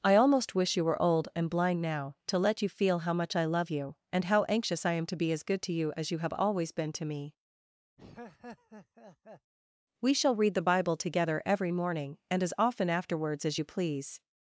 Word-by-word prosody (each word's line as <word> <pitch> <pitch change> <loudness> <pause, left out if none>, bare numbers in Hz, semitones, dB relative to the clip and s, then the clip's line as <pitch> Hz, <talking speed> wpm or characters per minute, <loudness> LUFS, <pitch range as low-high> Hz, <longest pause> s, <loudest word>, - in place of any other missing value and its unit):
I 195 - +7
almost 255 +1 +5
wish 185 0 +2
you 170 - +2
were 165 -1 +1
old 165 -2 +3
and 170 0 0
blind 175 +1 +1
now, 150 -4 -4
to 185 -3 +1
let 210 +3 +2
you 200 - 0
feel 185 -2 +1
how 170 0 -2
much 170 +3 -2
I 165 - +3
love 170 +2 0
you, 140 -2 -5 0.2
and 185 0 +2
how 210 +3 +4
anxious 205 -6 -1
I 170 - +3
am 165 0 -2
to 185 - -5
be 165 -1 0
as 155 - -5
good 195 -1 -2
to 180 - -3
you 160 -2 -1
as 160 -1 -3
you 170 -2 -3
have 165 -1 -3
always 190 -5 0
been 155 -2 -4
to 160 - -6
me. 150 0 -8 2.7
We 260 +3 +5
shall 275 -2 +4
read 210 -2 +3
the 185 -1 0
Bible 180 -2 +3
together 165 -1 0
every 195 -3 +1
morning, 170 -5 -3
and 185 0 0
as 180 - -1
often 220 -6 +2
afterwards 160 -3 -2
as 155 0 -1
you 155 - -1
please." 150 -5 -5
170 Hz, 210 wpm, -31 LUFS, 160-190 Hz, 2.7 s, I